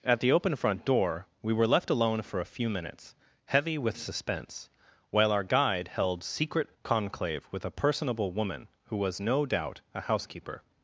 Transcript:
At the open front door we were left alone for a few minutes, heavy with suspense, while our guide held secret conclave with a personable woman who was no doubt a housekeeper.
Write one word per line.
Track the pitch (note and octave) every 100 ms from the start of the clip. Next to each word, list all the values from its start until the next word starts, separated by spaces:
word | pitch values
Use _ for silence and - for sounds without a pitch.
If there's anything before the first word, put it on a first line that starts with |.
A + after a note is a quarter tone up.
At | B2 A#2+
the | B2+
open | D#3+ F#3+
front | D3 A2+ G2
door | - B2+ F#2 E2 - _
we | A2
were | A2+ A2+
left | D#3 -
alone | B2+ A2+ A2
for | G#2+ G2
a |
few | E2+ - A#2
minutes, | G2 D#2+ - - _ _ _
heavy | - C#3 D#3 D#3
with | A#2 -
suspense, | - - - F2 - - - _ _ _ _
while | G#2 G#2+
our | G#2
guide | F#2+ C3 C3+ F#2+ F#2
held | - F#2+ F2+
secret | - - D#3 E3 - _
conclave | - A2+ G2+ - F2 D2+ -
with | -
a | F#2
personable | - C#3+ C#3+ C#3 A2+ G2
woman | F#2 G#2 C#2+ - _
who | _ G#2
was | G2 F#2
no | G#2 C3+
doubt | C#3+ F#2+ D2+ - _
a | -
housekeeper. | - G#2+ - E2+ - - _ _